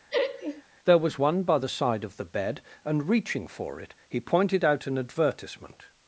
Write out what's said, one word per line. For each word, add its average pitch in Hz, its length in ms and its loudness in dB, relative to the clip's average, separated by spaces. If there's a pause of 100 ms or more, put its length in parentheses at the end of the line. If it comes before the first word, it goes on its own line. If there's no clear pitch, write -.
(840)
There 175 140 8
was 160 200 0
one 165 260 2
by 165 160 2
the 131 100 -2
side 117 380 0
of 98 100 -12
the - 100 -8
bed 104 360 -4 (240)
and 151 240 -2
reaching 202 380 0
for 76 340 -8
it - 140 -16 (120)
he 120 140 -4
pointed 185 420 2
out 147 240 2
an 135 100 -2
advertisement. - 920 -4 (180)